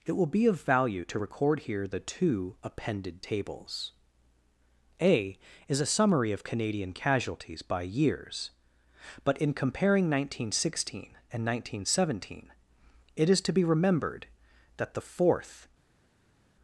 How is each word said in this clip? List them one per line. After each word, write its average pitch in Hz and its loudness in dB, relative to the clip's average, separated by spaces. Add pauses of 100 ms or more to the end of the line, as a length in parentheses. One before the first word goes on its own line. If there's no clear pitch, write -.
It 165 -2
will 180 2
be 208 2
of 208 4
value 127 2
to - -4
record 143 0
here 101 -4
the 95 -6
two 98 -2
appended 95 -6
tables. - -6 (1040)
"A" 120 2 (320)
is 139 0
a 139 0
summary 143 4
of - -6
Canadian 107 -4
casualties 104 -2
by 90 -4
years, 104 -2 (720)
but 135 0
in 147 0
comparing 185 2
nineteen 139 -2
sixteen - -4 (140)
and 113 -4
nineteen 117 -4
seventeen 131 -2 (640)
it 160 2
is 190 6
to 175 -2
be 180 4
remembered 160 2 (480)
that - -6
the 113 -2
fourth. - 0 (960)